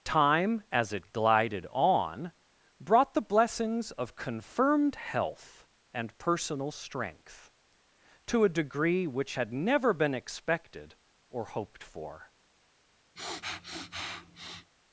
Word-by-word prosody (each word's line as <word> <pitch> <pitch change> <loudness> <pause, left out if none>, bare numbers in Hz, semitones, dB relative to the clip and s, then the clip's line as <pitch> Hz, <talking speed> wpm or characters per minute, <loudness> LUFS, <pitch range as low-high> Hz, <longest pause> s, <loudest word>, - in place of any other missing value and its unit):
Time, 160 +9 +4
as 115 -4 +1
it 95 -5 -8
glided 110 -3 +3
on, 170 +9 +2 0.5
brought 235 +7 +5
the 310 - +2
blessings 225 +1 +1
of 125 -3 -7
confirmed 270 - +1
health 470 0 -5 0.3
and 115 -2 -6
personal 155 -4 -1
strength, 145 - -10 0.8
to 235 -2 +3
a 205 - +7
degree 165 +3 0
which 135 -1 -4
had 120 -3 -3
never 240 - +3
been 150 -6 +1
expected 125 - -5 0.3
or - - -7
hoped - - -9
for. - - -14
160 Hz, 100 wpm, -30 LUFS, -, 0.8 s, a